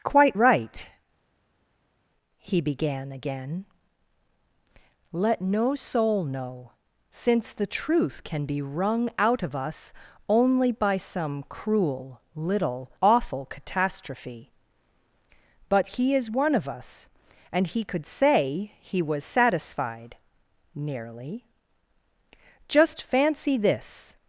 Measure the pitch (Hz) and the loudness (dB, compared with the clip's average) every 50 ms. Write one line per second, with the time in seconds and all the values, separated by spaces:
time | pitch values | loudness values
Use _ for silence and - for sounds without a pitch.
0 | _ - - 285 285 277 - 196 226 254 208 131 113 110 - - - - - _ | _ 4 6 6 6 6 6 4 6 6 6 4 2 -4 -10 -14 -14 -16 -20 _
1 | _ _ _ _ _ _ _ _ _ _ _ _ _ _ _ _ _ _ _ _ | _ _ _ _ _ _ _ _ _ _ _ _ _ _ _ _ _ _ _ _
2 | _ _ _ _ _ _ _ _ - - 196 175 139 151 139 - 156 147 139 135 | _ _ _ _ _ _ _ _ -6 0 0 0 0 0 -2 -2 -2 -4 -2 -4
3 | 135 139 135 131 - 143 135 131 131 135 160 185 196 _ _ _ _ _ _ _ | -8 -10 -12 -8 -6 -6 -6 -6 -6 -6 -8 -8 -8 _ _ _ _ _ _ _
4 | _ _ _ _ _ _ _ _ _ _ _ _ _ _ _ - _ _ _ _ | _ _ _ _ _ _ _ _ _ _ _ _ _ _ _ -20 _ _ _ _
5 | _ _ - 165 196 220 226 - 185 185 196 214 233 254 285 277 - - - 240 | _ _ -4 0 0 0 0 0 0 0 0 2 2 0 0 -2 -6 -2 0 2
6 | 220 220 214 202 170 139 135 135 127 127 127 127 123 120 _ _ _ _ _ _ | 2 2 2 0 0 -2 -4 -4 -6 -8 -10 -12 -16 -20 _ _ _ _ _ _
7 | _ _ - - - 233 240 233 220 - - - 208 - - - - - 320 339 | _ _ -18 -2 0 2 2 2 0 -4 -4 -4 -4 -4 -4 -8 -2 2 2 2
8 | 208 139 - - _ - - 147 147 135 143 147 139 139 139 160 190 208 226 233 | 2 0 -2 -8 _ -6 -4 -4 -2 -2 -4 -4 -4 -6 -4 -2 0 0 0 0
9 | 240 240 - - 202 226 247 247 - 143 127 139 131 151 - - - - - - | -2 -2 0 0 2 2 2 0 -2 -4 -4 -4 -4 -4 -6 -8 -14 -16 -16 -20
10 | - - - - - - 208 233 247 254 262 254 254 247 226 _ 214 202 196 190 | -20 -20 -20 -16 -2 2 4 4 6 4 4 4 2 0 0 _ 0 0 0 0
11 | - - - 185 165 147 143 143 139 _ - - - 214 214 214 185 151 131 131 | -2 -4 -4 -2 -2 -2 -4 -6 -8 _ -16 -8 -2 0 2 2 2 2 0 -4
12 | 131 135 127 - _ _ _ 156 156 175 196 208 185 131 123 127 131 - - _ | -8 -12 -16 -20 _ _ _ -6 -2 -2 0 0 0 0 -2 -4 -10 -14 -4 _
13 | - 202 226 240 - - - 135 135 - - - - - - 190 185 190 - - | 6 6 6 6 4 0 -6 -6 -6 -8 -12 -12 -12 -6 0 0 0 0 -2 -8
14 | - - 131 - - 131 120 117 127 _ _ _ _ _ _ _ _ _ _ _ | -12 -12 -12 -10 -10 -12 -12 -12 -16 _ _ _ _ _ _ _ _ _ _ _
15 | _ _ _ _ _ _ _ _ _ _ _ _ - _ 202 196 180 - - - | _ _ _ _ _ _ _ _ _ _ _ _ -4 _ 2 2 2 0 -2 0
16 | 254 262 277 269 240 220 214 254 285 311 294 208 127 139 123 127 - - - - | 0 2 2 0 0 0 -2 0 2 2 2 0 0 -4 -10 -10 -12 -12 -12 -14
17 | - _ _ _ _ _ - _ - _ - 180 190 165 - 233 208 - - 165 | -16 _ _ _ _ _ -20 _ -16 _ -2 -2 -2 0 -2 -6 -4 -4 -6 -6
18 | 143 - - - - 285 294 170 143 135 143 180 208 208 - _ _ - - 185 | -6 -6 -2 2 4 4 6 4 2 0 -2 -4 -6 -8 -14 _ _ -4 -2 -2
19 | 165 147 151 147 143 - - 247 240 240 185 151 - - - - 135 117 113 117 | 0 0 -2 -4 -4 -2 2 4 4 4 2 0 -4 -4 -4 -4 -6 -6 -6 -12
20 | 117 120 - _ _ _ _ _ _ _ _ _ _ _ _ 143 147 151 139 120 | -16 -18 -20 _ _ _ _ _ _ _ _ _ _ _ _ -8 -6 -6 -6 -6
21 | 113 117 113 117 123 143 202 247 _ _ _ _ _ _ _ _ _ _ _ _ | -8 -10 -12 -12 -10 -10 -10 -12 _ _ _ _ _ _ _ _ _ _ _ _
22 | _ _ _ _ _ _ - _ _ - _ _ - - - 294 330 320 - - | _ _ _ _ _ _ -20 _ _ -20 _ _ -12 2 4 4 4 4 2 -12
23 | - - - 254 285 311 294 - - 294 269 240 202 196 131 104 - - - - | -6 0 2 2 2 2 0 0 -2 -2 0 2 2 2 2 0 -4 -10 -10 -10
24 | - - - _ _ | -12 -12 -18 _ _